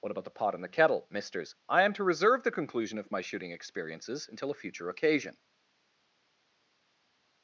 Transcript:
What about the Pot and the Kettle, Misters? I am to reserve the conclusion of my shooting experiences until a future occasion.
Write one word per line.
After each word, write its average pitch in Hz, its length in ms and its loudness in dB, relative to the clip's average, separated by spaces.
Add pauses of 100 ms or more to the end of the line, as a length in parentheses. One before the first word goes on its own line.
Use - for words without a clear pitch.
What 104 80 -6
about 98 140 -4
the - 80 -12
Pot 104 240 0
and 87 80 -8
the 90 60 -8
Kettle, 147 420 4
Misters? 101 420 -6 (160)
I 170 140 6
am 208 100 2
to 202 100 -4
reserve 190 380 4
the 233 80 0
conclusion 113 480 -2
of 104 140 -8
my 98 100 0
shooting 92 300 -8
experiences 87 760 -8
until 135 220 -6
a 143 60 -4
future 87 340 -8
occasion. 139 480 2 (2000)